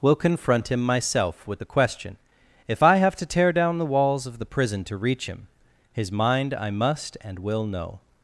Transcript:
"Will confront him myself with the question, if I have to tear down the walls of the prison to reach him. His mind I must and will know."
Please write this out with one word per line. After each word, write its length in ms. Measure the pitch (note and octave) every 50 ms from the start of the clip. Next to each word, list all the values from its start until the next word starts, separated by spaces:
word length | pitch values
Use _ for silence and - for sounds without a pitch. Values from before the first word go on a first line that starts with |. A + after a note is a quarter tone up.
"Will 140 | - C#3 D3+
confront 560 | - - E3+ E3+ - - - B2 A#2 A2+ -
him 100 | B2+ B2
myself 640 | A#2+ B2 B2 B2 - - - B2+ G2 F2 - - -
with 140 | - G2+ -
the 60 | G2+
question, 520 | _ - C#3 B2+ A#2 - - - - - _ _ _ _ _ _ _ _ _ _ -
if 160 | A2+ -
I 140 | D#3 E3 F#3
have 200 | F#3+ F#3+ F#3+ -
to 100 | - F3
tear 260 | - - F3 F3+ F3+
down 260 | E3 F3 E3+ E3+ E3+ E3+
the 80 | E3
walls 400 | D3 C3+ C#3 C#3 C#3 C#3 C#3 B2+
of 120 | B2+ A#2 A2+
the 80 | A2+
prison 380 | - - C#3+ C3 A2 G#2 G2 F#2
to 120 | - G#2+
reach 320 | F#2+ G#2 B2+ C3 - -
him. 200 | - F2 F2 G2 - _ _ _ _ _ _ _ _
His 180 | _ B2 G#2+ F#2+
mind 420 | G2+ G#2 A2 A#2+ B2+ C3+ C3+ C#3
I 180 | C3+ - G#2+ G#2
must 460 | G2+ G#2 A#2 C3+ D#3 D3+ - - - -
and 180 | - G#2+ F#2+ F2+
will 260 | F#2 G#2 G#2+ A2 A2
know." 360 | G#2+ G2 F2+ E2 E2+ F2+ F#2 _ _ _ _